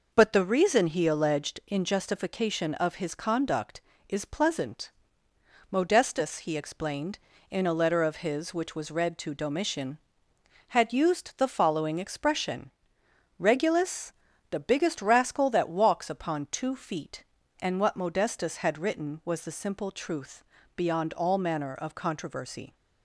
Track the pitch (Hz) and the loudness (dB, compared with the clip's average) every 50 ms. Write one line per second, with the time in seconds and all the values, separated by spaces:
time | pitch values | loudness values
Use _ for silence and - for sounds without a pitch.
0 | _ _ _ - 214 - - 202 185 180 220 277 359 403 - 233 180 160 151 180 | _ _ _ 6 6 8 6 2 4 4 4 4 4 6 6 4 4 4 2 2
1 | 170 160 151 151 156 151 147 147 147 - - - _ - 202 196 180 - 202 190 | 2 2 4 4 2 2 2 0 -2 -6 -10 -12 _ -4 -2 -2 0 0 -2 -2
2 | - - 208 - - 175 - - 233 214 - - 180 156 151 - 180 175 - - | 0 -4 -4 -4 -4 -8 -4 -4 -4 -2 -2 -2 -4 -4 0 0 -2 -2 -2 -4
3 | 190 165 - - - 220 220 247 285 247 147 120 104 - _ - _ _ _ _ | -8 -8 -8 -6 -4 -2 0 0 0 0 0 -2 -2 -6 _ -20 _ _ _ _
4 | _ - 196 208 - _ - - 302 320 320 - 151 110 - - - - _ _ | _ -6 -6 -6 -6 _ 0 2 2 2 2 0 -6 -6 -6 -12 -14 -16 _ _
5 | _ _ _ _ _ _ _ _ _ _ _ - - _ - 190 180 170 208 226 | _ _ _ _ _ _ _ _ _ _ _ -20 -14 _ -2 -2 2 4 4 4
6 | 262 - - - 151 - - - - - 156 147 - - - _ 160 151 143 143 | 4 4 -2 -4 -4 -4 -6 -10 -6 -6 -6 -6 -6 -10 -10 _ -4 -4 -4 -4
7 | 147 185 208 - _ _ _ - _ _ - 190 190 175 165 160 165 165 170 170 | -6 -8 -8 -10 _ _ _ -20 _ _ -2 0 2 2 4 4 4 4 4 4
8 | 160 156 156 - - 160 147 147 165 - - 170 160 - - 156 151 - 151 165 | 2 2 0 -2 -4 -4 -4 -4 -6 -6 -4 -6 -6 -4 -6 -8 -8 -4 -2 0
9 | 170 170 165 - - 156 143 - 151 147 143 165 208 - - 151 135 131 151 - | 0 0 -2 -4 -8 -8 -6 -4 -4 -4 -2 -2 -4 -4 -4 -4 -6 -8 -10 -12
10 | _ _ _ _ _ _ _ _ _ _ _ - _ _ - 247 226 226 240 262 | _ _ _ _ _ _ _ _ _ _ _ -20 _ _ 2 2 2 4 2 2
11 | 302 349 359 - - - - - 262 262 - - 180 160 156 156 156 156 156 170 | 4 2 2 0 -6 -16 -2 -2 -2 0 2 2 4 4 4 2 0 -2 -2 -4
12 | 196 - - - - - 202 - - - 123 127 - 135 _ _ _ _ _ _ | -6 -8 -10 -2 0 0 0 0 -4 -6 -6 -8 -10 -16 _ _ _ _ _ _
13 | _ _ _ _ _ _ _ _ 170 202 247 262 320 320 330 339 370 359 - - | _ _ _ _ _ _ _ _ 4 4 4 6 4 2 4 4 2 0 -4 -10
14 | - - _ _ _ _ _ _ _ _ - 143 147 - 247 285 349 330 - - | -12 -16 _ _ _ _ _ _ _ _ -6 -6 2 2 2 4 4 0 0 -2
15 | 202 202 233 247 254 - - - 277 269 233 208 - - 160 185 220 214 170 - | 2 4 4 4 4 2 0 0 0 4 4 2 2 2 2 4 4 4 4 2
16 | - - 147 _ - 175 156 147 147 _ - - 254 262 269 - - - 196 160 | -4 -12 -12 _ -6 -4 -4 -4 -4 _ -6 -4 -4 -4 -6 -6 -8 -8 -8 -8
17 | 139 - - - _ _ _ _ _ _ _ - - 185 185 185 202 208 - - | -8 -10 -16 -18 _ _ _ _ _ _ _ -6 -4 -2 0 2 0 0 0 -2
18 | 185 175 165 185 208 233 - - 180 156 - - - 170 147 151 165 214 - - | -6 -2 0 0 0 0 0 -4 -6 -6 -4 0 -2 -2 0 0 -4 -4 -4 -4
19 | 151 147 147 160 _ 170 170 160 - 165 151 - - 202 196 - 208 190 - - | -6 -6 -6 -8 _ -4 -4 -4 -4 -10 -12 -6 -6 -6 -4 -4 -6 -8 -8 -10
20 | - - 170 143 135 - - - _ _ _ - _ _ _ - 175 170 165 165 | -8 -6 -6 -6 -6 -12 -18 -20 _ _ _ -20 _ _ _ -2 0 0 0 0
21 | 160 160 - - 165 175 190 196 185 170 160 151 143 135 135 - 156 156 - - | -2 -4 -4 -2 0 2 2 2 2 0 -2 -2 -4 -6 -8 -8 -10 -10 -10 -4
22 | - 175 151 - - 151 - 135 127 - - 120 - - _ _ _ _ _ _ | -4 -4 -4 -4 -8 -8 -8 -8 -10 -8 -12 -12 -14 -14 _ _ _ _ _ _